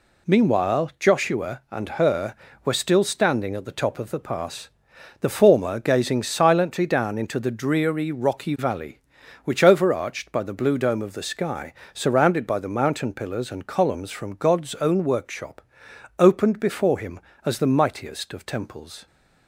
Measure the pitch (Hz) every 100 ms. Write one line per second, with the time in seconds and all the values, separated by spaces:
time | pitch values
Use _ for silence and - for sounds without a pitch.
0 | _ _ - 208 196 104 92 123 160 _
1 | 190 185 - 127 85 123 _ 110 104 -
2 | 165 85 107 - - - - 127 - 180
3 | 202 - 190 123 98 104 95 - 107 -
4 | 113 156 - 90 85 - - _ _ -
5 | - _ 135 - 208 135 90 110 - 127
6 | 123 127 - - 165 170 180 - 175 147
7 | 110 107 110 135 123 113 131 156 156 156
8 | 156 135 131 135 - 139 135 95 76 -
9 | _ _ - - - 120 170 180 180 98
10 | 95 - - 117 104 101 131 139 123 113
11 | 104 104 - - 175 90 80 - - -
12 | 139 127 160 170 113 104 95 107 143 -
13 | 120 - 98 104 123 95 - - 175 87
14 | 95 - 101 98 156 175 147 - 151 185
15 | 156 120 - - - - _ _ - -
16 | - - 180 185 214 214 208 - 190 123
17 | 101 87 _ _ - 123 143 135 151 -
18 | 95 - - 90 - 120 98 76 78 -
19 | - _ _ _